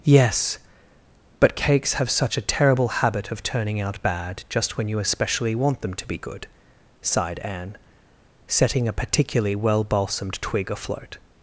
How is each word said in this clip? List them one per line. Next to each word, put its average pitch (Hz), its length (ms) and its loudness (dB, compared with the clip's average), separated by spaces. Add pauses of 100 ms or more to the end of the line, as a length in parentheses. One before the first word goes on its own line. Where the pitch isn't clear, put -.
"Yes; 135 540 6 (800)
but - 160 6
cakes - 380 2
have 123 160 -2
such - 260 0
a - 60 -2
terrible 131 460 2
habit 107 420 -2
of 110 140 -6
turning 107 360 -2
out 98 240 -4
bad 90 480 -4
just - 280 -2
when 107 100 -2
you 107 120 -2
especially 110 580 -2
want 135 240 0
them 95 140 -4
to - 120 -10
be 85 100 -4
good," - 300 -10 (540)
sighed 87 380 -2
Anne, 95 380 -8 (720)
setting 123 400 2
a 107 60 -2
particularly 107 640 0
well 107 260 2
balsamed 98 580 -2
twig 98 300 -2
afloat. - 460 -8 (260)